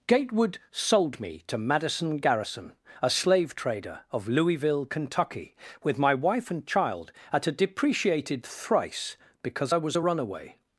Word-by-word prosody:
Gatewood 235 -5 +3
sold 170 - +3
me 80 -7 -9
to 120 - -3
Madison 150 +6 0
Garrison, 110 -7 0 0.3
a 125 - +3
slave 180 -1 +4
trader, - - -5
of 100 - -4
Louisville, 150 +1 +2
Kentucky, 150 0 -3 0.3
with - - 0
my 140 0 +5
wife 190 - 0
and 165 -4 -5
child 85 -3 0 0.2
at - - +1
a - - +3
depreciated 190 - 0
thrice - - -2 0.3
because 140 +2 -2
I 170 - +5
was 155 0 -1
a 170 - +3
runaway. 160 - -2
155 Hz, 145 wpm, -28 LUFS, 135-180 Hz, 0.3 s, my